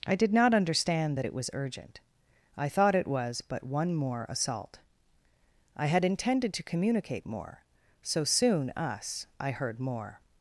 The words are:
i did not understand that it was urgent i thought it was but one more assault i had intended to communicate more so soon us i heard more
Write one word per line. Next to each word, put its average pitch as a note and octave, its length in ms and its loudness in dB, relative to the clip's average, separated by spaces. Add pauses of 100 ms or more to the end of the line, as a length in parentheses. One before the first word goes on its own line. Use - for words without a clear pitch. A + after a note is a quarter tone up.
i F#3+ 80 4
did G3+ 180 4
not A#3 200 6
understand D#3+ 640 2
that C3 120 -2
it - 80 -4
was - 200 -4
urgent - 480 -8 (560)
i C#3+ 120 -2
thought G3 260 4
it F#3 120 2
was A#2+ 340 -2
but - 260 -8
one D#3 280 -2
more B2+ 340 -2
assault - 500 -6 (960)
i D3 120 -2
had F3 180 4
intended A#3 500 0
to D#3+ 80 -8
communicate F3+ 640 -2
more F2+ 340 -8 (420)
so - 200 -2
soon D#3+ 540 2
us - 500 -6 (140)
i C#3 100 -2
heard A#2+ 300 -4
more A2+ 400 -6 (200)